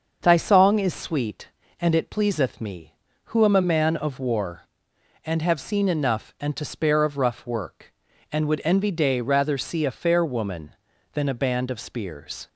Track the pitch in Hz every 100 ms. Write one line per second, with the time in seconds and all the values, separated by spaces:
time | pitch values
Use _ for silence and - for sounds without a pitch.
0 | _ _ 175 175 - 190 196 214 190 -
1 | - 156 113 - - _ _ _ 170 160
2 | - - 208 151 131 - 110 90 78 _
3 | _ _ - 226 214 196 185 160 156 165
4 | 151 131 127 113 92 85 _ _ _ _
5 | _ _ - 165 165 165 - 202 196 160
6 | 139 110 - _ 147 - 143 - 156 151
7 | 151 143 127 117 - 117 85 _ - _
8 | _ _ _ 151 151 151 156 190 208 160
9 | 143 127 120 139 143 139 - 165 143 -
10 | 170 175 165 123 101 87 76 _ _ _
11 | _ - 143 120 131 123 127 117 - 120
12 | 95 76 - - -